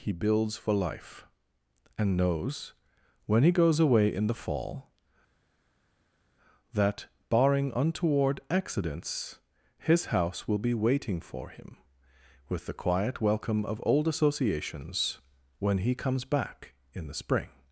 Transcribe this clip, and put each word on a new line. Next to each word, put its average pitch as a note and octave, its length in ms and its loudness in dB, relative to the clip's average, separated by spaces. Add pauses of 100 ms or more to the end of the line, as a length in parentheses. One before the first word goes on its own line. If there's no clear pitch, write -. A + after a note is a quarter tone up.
He G2+ 120 -4
builds G#2+ 440 0
for - 160 -2
life - 540 -4 (680)
and G2 220 0
knows, F2+ 560 -2 (540)
when A2+ 160 4
he F3 180 4
goes D#3+ 180 4
away A#2 320 6
in G#2 140 -2
the - 160 -4
fall, C2+ 500 -6 (1800)
that, G#2 340 0 (220)
barring C#3 460 2
untoward C#3+ 720 2
accidents, - 920 -4 (380)
his - 300 2
house F2+ 400 -2
will G#2 100 0
be A#2+ 160 0
waiting A2 480 0
for - 300 -10
him - 260 -18 (720)
with F2 160 -4
the - 140 -8
quiet F#2+ 420 0
welcome G#2+ 420 0
of G#2+ 220 -4
old D3+ 220 2
associations G2 1120 -2 (400)
when G2+ 260 0
he B2 180 -2
comes C3 220 -2
back - 480 -4 (220)
in E2 140 -8
the - 120 -10
spring. A2 320 -2 (180)